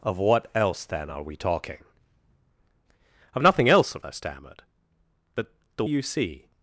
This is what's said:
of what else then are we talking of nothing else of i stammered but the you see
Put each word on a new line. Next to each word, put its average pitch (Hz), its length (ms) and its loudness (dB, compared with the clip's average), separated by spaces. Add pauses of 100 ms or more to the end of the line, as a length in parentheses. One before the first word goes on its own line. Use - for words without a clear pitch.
of 101 140 -2
what 107 380 2
else 101 300 0
then 76 240 -8
are 73 140 -10
we 78 120 -12
talking - 480 -4 (1500)
of 131 80 0
nothing 147 260 6
else 175 280 4
of - 80 -12
i 71 80 -12
stammered 69 520 -12 (720)
but - 160 -8 (260)
the 113 80 -2
you 143 200 -2
see 92 460 -6 (140)